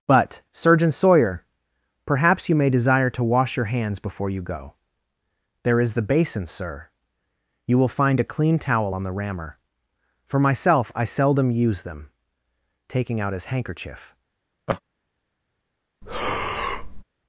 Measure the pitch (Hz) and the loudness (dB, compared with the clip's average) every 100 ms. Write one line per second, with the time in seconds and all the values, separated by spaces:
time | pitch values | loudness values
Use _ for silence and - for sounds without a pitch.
0 | - 127 - - _ - 165 165 165 - | 6 4 4 -8 _ -2 4 4 4 4
1 | 190 175 107 90 _ _ _ _ _ _ | 6 6 4 -2 _ _ _ _ _ _
2 | - 139 170 185 - 156 139 127 123 131 | -4 2 2 2 0 2 2 2 2 2
3 | 127 - 117 123 127 - 107 120 110 98 | 2 0 0 2 0 -2 -2 -2 -2 -4
4 | 98 - 98 95 90 82 69 _ _ _ | -8 -6 -4 -4 -6 -10 -12 _ _ _
5 | _ _ _ _ _ _ 123 120 120 113 | _ _ _ _ _ _ 0 2 2 -2
6 | 104 143 165 107 85 - 87 71 - _ | 0 2 0 -4 -8 -8 -10 -10 -16 _
7 | _ _ _ _ _ _ - 123 127 - | _ _ _ _ _ _ 0 2 2 2
8 | 139 135 120 - 156 160 - 117 101 95 | 0 2 -2 0 2 2 0 -2 -2 -4
9 | 95 95 101 92 78 - _ _ _ _ | -4 -6 -6 -8 -10 -16 _ _ _ _
10 | _ _ _ 139 139 127 185 151 113 - | _ _ _ 0 2 2 4 4 2 -4
11 | 117 - 139 143 131 117 117 95 87 76 | -4 2 2 2 2 2 0 0 -6 -14
12 | 71 _ _ _ _ _ _ _ _ 127 | -16 _ _ _ _ _ _ _ _ -4
13 | 123 113 101 95 - 131 117 85 73 69 | -2 -2 -2 -4 -4 -4 -4 -10 -12 -14
14 | - _ _ _ _ _ - - _ _ | -20 _ _ _ _ _ -8 -8 _ _
15 | _ _ _ _ _ _ _ _ _ _ | _ _ _ _ _ _ _ _ _ _
16 | - - - - - - 1077 1077 1077 - | -12 -6 -4 -4 -4 -4 -4 -6 -8 -12
17 | - _ | -16 _